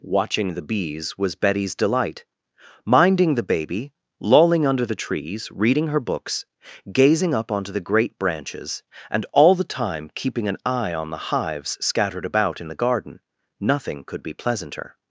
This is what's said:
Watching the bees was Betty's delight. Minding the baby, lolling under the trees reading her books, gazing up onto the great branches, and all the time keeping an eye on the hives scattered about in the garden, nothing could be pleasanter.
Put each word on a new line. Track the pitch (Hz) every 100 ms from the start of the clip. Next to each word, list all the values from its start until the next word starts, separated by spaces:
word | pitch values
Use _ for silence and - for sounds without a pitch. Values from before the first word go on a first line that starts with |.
Watching | 95 95 110 - 98
the | 85
bees | 76 107 82 76 80
was | - 95
Betty's | - 101 101 98
delight. | - 104 123 95 - _ _ _ _ - -
Minding | - 127 185 185 175
the | 127
baby, | 95 87 78 92 139 _ _ _
lolling | 104 135 170 170
under | 143 131
the | 113
trees | 107 - 85 76 107 -
reading | - 110 139 156
her | 147
books, | 113 78 - - - _ - - -
gazing | 92 139 156 180
up | 120 110
onto | 104 98
the | 95
great | 85 107 117 _
branches, | 95 78 71 73 73 - _ - -
and | 113 -
all | 143 160
the | 180 -
time | - 107 80 78
keeping | - 135 120 104
an | 95
eye | - 127 98
on | 82 78
the | 78 -
hives | 139 90 76 71 -
scattered | - - 101 90
about | 85 107 98 78
in | 82
the | 78
garden, | 120 120 76 - _ _ _ _
nothing | 101 143 - 73
could | - 82
be | 80
pleasanter. | 76 120 117 80 - - _ _